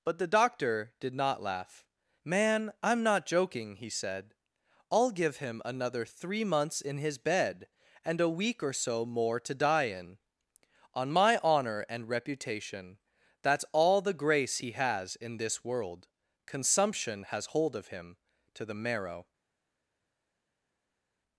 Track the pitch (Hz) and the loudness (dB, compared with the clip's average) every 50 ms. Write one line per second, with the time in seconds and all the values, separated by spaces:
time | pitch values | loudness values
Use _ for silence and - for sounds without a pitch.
0 | _ 165 165 170 185 170 185 214 233 247 - - 147 120 113 107 107 117 _ _ | _ -4 -2 -2 -2 2 4 4 4 4 2 0 0 0 0 0 -4 -8 _ _
1 | - 131 127 135 139 139 123 - 101 101 92 90 92 - - - _ _ _ _ | -8 -6 -2 0 0 0 0 -2 -4 -4 -4 -4 -6 -12 -18 -20 _ _ _ _
2 | _ _ _ _ _ 151 175 196 214 220 220 220 220 214 - _ - 202 240 233 | _ _ _ _ _ -2 0 2 2 2 2 0 -2 -6 -8 _ 0 0 2 2
3 | 226 220 208 190 147 - 165 175 185 185 - 120 110 107 101 98 120 107 - - | 4 2 2 2 0 2 2 2 2 2 -2 -8 -8 -8 -12 -12 -10 -8 -6 -6
4 | - 98 95 95 98 107 _ _ _ _ _ _ _ _ _ _ _ _ 175 214 | -4 -4 -6 -6 -8 -12 _ _ _ _ _ _ _ _ _ _ _ _ 4 4
5 | 247 254 202 170 170 156 139 - 143 123 113 113 - 120 127 127 123 123 120 120 | 4 4 2 0 0 0 0 -2 -8 -8 -8 -6 -6 -6 -4 -2 -2 -2 -2 -4
6 | 113 - - - - 175 202 220 220 202 165 147 147 156 - - - 143 139 143 | -6 -6 -8 -12 -6 -4 -2 -2 0 2 2 2 2 0 -4 -6 -4 -4 -6 -2
7 | 147 156 143 127 _ 151 175 190 143 101 90 90 101 _ _ _ _ _ _ - | -4 -4 -6 -2 _ 2 2 2 2 0 -2 -8 -16 _ _ _ _ _ _ -8
8 | _ 156 165 165 170 170 165 170 202 233 240 - 156 139 131 - - 131 117 113 | _ -4 2 2 2 2 2 2 0 -2 0 -2 -4 -4 -2 -2 -2 0 0 0
9 | 117 120 120 117 117 113 113 123 _ - 139 127 143 143 160 156 139 113 95 92 | -2 0 0 0 2 2 0 -2 _ -6 -2 2 4 4 4 4 2 0 -2 -6
10 | 90 87 92 _ _ _ _ _ _ _ _ _ _ _ _ _ _ _ _ 127 | -10 -14 -18 _ _ _ _ _ _ _ _ _ _ _ _ _ _ _ _ -4
11 | 127 139 151 180 196 220 233 214 - 160 156 147 127 113 107 104 101 - 113 120 | -2 2 4 6 6 6 6 4 4 4 4 4 4 0 -4 -6 -6 -6 -8 -8
12 | 113 110 120 120 - - 143 131 - 131 110 107 - - - 98 92 90 95 _ | -4 -2 -4 -2 -2 -4 -6 -6 -6 -6 -6 -6 -6 -8 -10 -12 -12 -14 -20 _
13 | _ _ _ _ _ _ _ _ - 139 143 143 - - - 151 160 180 196 202 | _ _ _ _ _ _ _ _ 2 2 2 2 0 -2 2 4 6 6 6 4
14 | 185 202 185 139 143 156 156 147 131 117 - - 127 120 107 131 135 127 110 98 | 2 0 -4 0 2 4 4 4 2 0 -4 -6 -6 -6 -4 -2 -2 0 0 -2
15 | 95 95 - - 120 117 117 107 113 110 - - - 117 123 123 107 90 87 87 | -4 -8 -10 -10 -10 -10 -6 -4 -4 -4 -4 -4 -4 -4 -4 -4 -4 -4 -8 -12
16 | - _ _ _ _ _ _ _ _ - - 139 127 - - - 196 214 202 - | -18 _ _ _ _ _ _ _ _ -10 -8 -2 0 2 4 4 4 2 0 -4
17 | - 120 107 101 98 - 120 107 104 - - 151 160 151 117 107 92 - - 92 | -6 -6 -6 -8 -8 -6 -6 -6 -6 -2 -2 0 0 0 -2 -6 -10 -8 -12 -12
18 | 87 87 90 _ _ _ _ _ _ _ _ - 113 104 107 104 110 120 120 107 | -12 -14 -18 _ _ _ _ _ _ _ _ -10 -8 -8 -6 -4 -2 -2 -2 -2
19 | 95 87 85 87 92 _ _ _ _ _ _ _ _ _ _ _ _ _ _ _ | -4 -6 -8 -10 -12 _ _ _ _ _ _ _ _ _ _ _ _ _ _ _
20 | _ _ _ _ _ _ _ _ _ _ _ _ _ _ _ _ _ _ _ _ | _ _ _ _ _ _ _ _ _ _ _ _ _ _ _ _ _ _ _ _
21 | _ _ _ _ _ _ _ | _ _ _ _ _ _ _